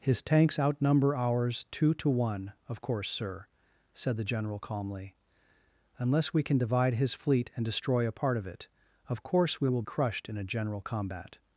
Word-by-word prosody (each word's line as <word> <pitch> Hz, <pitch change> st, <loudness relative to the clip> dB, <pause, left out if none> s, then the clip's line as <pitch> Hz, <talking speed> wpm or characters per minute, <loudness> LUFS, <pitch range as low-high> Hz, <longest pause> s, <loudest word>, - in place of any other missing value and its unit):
"His 130 Hz, -3 st, +2 dB
tanks 155 Hz, 0 st, +5 dB
outnumber 140 Hz, 0 st, +4 dB
ours 120 Hz, -1 st, 0 dB
two 155 Hz, 0 st, +3 dB
to 155 Hz, -2 st, -1 dB
one, 105 Hz, -6 st, -1 dB
of 115 Hz, -, -8 dB
course, 110 Hz, -6 st, -3 dB
sir," 95 Hz, -4 st, -5 dB, 0.5 s
said 125 Hz, -4 st, -3 dB
the 115 Hz, -, -2 dB
general 105 Hz, -1 st, -3 dB
calmly. 100 Hz, -2 st, -7 dB, 0.8 s
"Unless 140 Hz, +6 st, +2 dB
we 160 Hz, -, +3 dB
can 140 Hz, -1 st, +2 dB
divide 125 Hz, +1 st, +2 dB
his 130 Hz, +1 st, +1 dB
fleet 135 Hz, -5 st, +1 dB
and 115 Hz, -2 st, -3 dB
destroy 120 Hz, +1 st, +1 dB
a -, -, -3 dB
part 130 Hz, 0 st, 0 dB
of 105 Hz, -, -6 dB
it, 90 Hz, -, -12 dB, 0.4 s
of 120 Hz, -, -4 dB
course 180 Hz, -3 st, +2 dB
we 135 Hz, -, +2 dB
will 125 Hz, -2 st, +1 dB
crushed 120 Hz, +1 st, -2 dB
in 110 Hz, -, -7 dB
a 100 Hz, -, -5 dB
general 105 Hz, 0 st, -4 dB
combat. 95 Hz, -5 st, -7 dB
120 Hz, 180 wpm, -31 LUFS, 105-140 Hz, 0.8 s, tanks